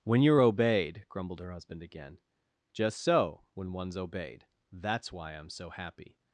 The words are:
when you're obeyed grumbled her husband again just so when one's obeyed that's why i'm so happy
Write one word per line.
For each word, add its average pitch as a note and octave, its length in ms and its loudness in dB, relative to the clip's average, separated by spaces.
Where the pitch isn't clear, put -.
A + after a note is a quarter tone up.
when A#2 200 4
you're D3+ 180 8
obeyed G#2 680 4
grumbled F2+ 320 -8
her F2+ 120 -10
husband E2+ 300 -12
again D#2 360 -16
just - 300 -2
so C3 420 2
when F#2 180 -8
one's F2+ 260 -8
obeyed F2 480 -10
that's G#2 400 -6
why D#2+ 200 -12
i'm D#2 180 -14
so E2+ 200 -14
happy - 500 -14